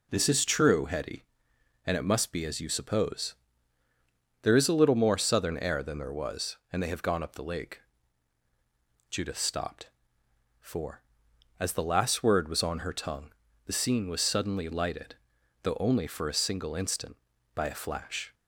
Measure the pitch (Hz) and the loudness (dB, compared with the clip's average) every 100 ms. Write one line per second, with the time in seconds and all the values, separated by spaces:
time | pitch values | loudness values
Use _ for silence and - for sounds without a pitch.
0 | _ - - 143 - - 151 85 69 82 | _ 0 2 2 2 4 6 6 2 -4
1 | - - _ _ _ _ _ _ - 90 | -6 -12 _ _ _ _ _ _ -2 0
2 | 76 110 - 87 78 73 82 - - 107 | 2 2 0 -4 -4 -6 -4 -6 0 0
3 | - - - - _ _ _ _ _ _ | 0 -2 -10 -10 _ _ _ _ _ _
4 | _ _ _ _ 107 123 139 160 151 117 | _ _ _ _ 6 6 6 6 6 8
5 | 110 98 - 113 87 82 90 76 71 73 | 6 4 4 2 2 -2 -2 -2 -2 -6
6 | 69 71 67 - - - _ 92 85 87 | -6 -6 -6 -6 -10 -10 _ -4 -4 -2
7 | - 85 78 - 76 85 - - _ _ | -2 -2 -4 -8 -6 -6 -8 -16 _ _
8 | _ _ _ _ _ _ _ _ _ _ | _ _ _ _ _ _ _ _ _ _
9 | _ - 82 - - - - - - _ | _ -6 -6 -4 -4 -2 -6 -8 -20 _
10 | _ _ _ _ _ _ - 85 73 - | _ _ _ _ _ _ -8 -6 -6 -12
11 | _ _ _ _ _ _ 92 - 82 85 | _ _ _ _ _ _ -4 -2 2 2
12 | 123 - 117 101 76 80 85 82 90 - | 2 2 4 4 2 -2 -2 -2 -6 -6
13 | - 71 73 _ _ _ - - - 123 | -8 -8 -12 _ _ _ -8 -4 0 0
14 | 95 82 - 104 101 98 82 82 87 76 | -2 -2 0 0 -2 -4 -4 -2 -2 -4
15 | - - _ _ _ _ 92 - 104 127 | -12 -20 _ _ _ _ -4 0 2 2
16 | 78 - 76 - - 95 80 82 92 - | 0 -4 -4 -2 -2 -2 -4 -4 -4 -4
17 | - - _ _ _ - 76 - - 73 | -8 -16 _ _ _ -4 -4 -4 -8 -8
18 | - - - _ | -8 -10 -10 _